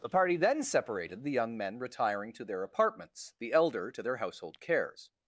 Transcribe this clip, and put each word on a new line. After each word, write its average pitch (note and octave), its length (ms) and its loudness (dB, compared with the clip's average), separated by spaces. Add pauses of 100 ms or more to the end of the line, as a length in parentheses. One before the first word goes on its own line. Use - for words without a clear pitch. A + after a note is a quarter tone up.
The - 80 -8
party F#3 260 4
then B3 280 2
separated, G2+ 600 -2
the C#3+ 60 -4
young A#2 260 0
men G#2 220 -4
retiring A2+ 560 -4
to - 100 -12
their G2 200 -4
apartments, - 760 -2
the A#2 160 -4
elder C3 380 4
to - 120 -10
their A#2+ 160 -2
household F2+ 440 -8
cares. - 500 -2 (160)